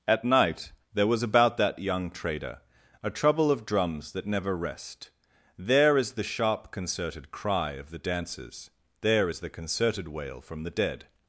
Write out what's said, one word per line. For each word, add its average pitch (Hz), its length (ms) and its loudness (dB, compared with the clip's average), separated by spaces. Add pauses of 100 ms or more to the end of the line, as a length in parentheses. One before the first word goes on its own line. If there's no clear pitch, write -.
At 110 180 2
night 120 460 2 (220)
there 101 140 4
was 117 160 2
about 117 360 4
that 104 220 2
young 92 320 -2
trader 69 480 -6 (440)
a 107 80 -4
trouble 151 400 2
of 117 140 0
drums 90 460 0
that 95 140 -6
never 98 320 -2
rest. - 540 -8 (460)
There 139 400 4
is 120 160 0
the 107 100 -4
sharp 110 480 -2
concerted 85 600 -6
cry 87 420 -2
of 71 180 -12
the 80 80 -10
dancers. 85 720 -6 (300)
There 107 280 4
is 82 140 -4
the 82 80 -8
concerted 95 600 -2
wail 73 320 -8
from 80 220 -10
the 85 80 -4
dead. 82 340 -2 (240)